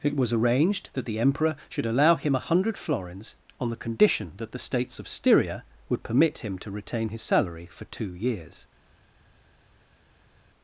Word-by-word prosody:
It 145 0 0
was 125 -4 +1
arranged 125 - +2
that 130 - -4
the 110 -2 -4
Emperor 145 +5 +2
should - - -3
allow 145 +9 +5
him 145 -4 0
a - - +1
hundred 190 - +1
florins, 95 - -5 0.2
on 120 - -1
the 115 - -4
condition 115 - +2
that 110 0 -8
the 125 - -7
states 125 -1 -2
of - - -10
Styria - - +3 0.3
would - - -1
permit 150 +7 +3
him 100 -5 -5
to 100 - -9
retain 110 +2 -4
his 110 +1 -7
salary 85 -1 +1
for 90 - -13
two 95 -5 -7
years. 105 -4 -5
120 Hz, 170 wpm, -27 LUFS, 105-140 Hz, 0.3 s, allow